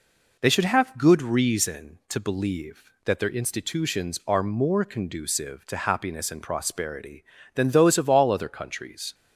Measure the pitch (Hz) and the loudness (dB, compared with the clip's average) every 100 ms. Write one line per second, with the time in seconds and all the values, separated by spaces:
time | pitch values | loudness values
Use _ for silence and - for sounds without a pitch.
0 | _ _ _ _ - - 185 254 254 120 | _ _ _ _ 2 2 4 2 2 2
1 | 143 175 123 123 123 107 - 76 76 82 | 6 6 4 2 2 0 -2 -4 -14 -20
2 | _ - 104 95 101 87 78 - _ _ | _ -6 -4 -2 -2 -4 -8 -16 _ _
3 | - 95 101 120 120 110 - 165 160 98 | -4 -2 -2 -2 -4 -4 -6 -4 -2 -2
4 | 90 85 - 98 101 107 143 196 196 117 | -4 -6 0 0 0 0 0 0 -2 -6
5 | 90 82 76 - 71 65 - 98 104 92 | -6 -6 -6 -6 -6 -12 -10 -6 -2 -2
6 | 95 78 - 80 - 80 - - 78 71 | -2 -6 -8 -10 -6 -4 -4 -6 -8 -8
7 | 73 71 _ - - - 131 156 170 170 | -14 -18 _ -20 -10 -2 2 6 6 4
8 | 139 135 135 95 80 - 65 - 62 76 | 4 4 6 2 -2 -8 -12 -10 -14 -12
9 | - - _ | -14 -14 _